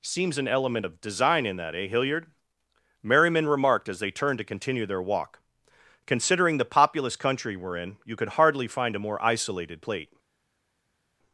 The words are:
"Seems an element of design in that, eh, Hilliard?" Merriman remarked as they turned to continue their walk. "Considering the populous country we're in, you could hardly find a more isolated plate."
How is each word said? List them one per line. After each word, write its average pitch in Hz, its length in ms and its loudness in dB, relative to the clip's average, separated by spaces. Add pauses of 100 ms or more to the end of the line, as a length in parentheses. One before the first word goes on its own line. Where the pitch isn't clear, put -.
"Seems 175 380 -2
an 135 80 -2
element 120 380 0
of 82 160 -10
design 127 440 2
in 95 120 -2
that, 82 180 -8
eh, 92 140 -6
Hilliard?" 135 420 -2 (720)
Merriman 156 460 4
remarked 135 400 2
as 92 100 -6
they 98 140 -4
turned 139 260 -2
to 107 60 -8
continue 113 420 -4
their 92 160 -4
walk. 92 380 -4 (680)
"Considering 165 500 2
the 123 80 0
populous 147 520 2
country 120 400 -2
we're 90 180 -8
in, 87 300 -8
you 110 100 -10
could 104 240 -4
hardly 147 300 4
find 120 280 -4
a 101 60 -4
more 104 220 -6
isolated 92 600 -2
plate." 90 320 -6 (1200)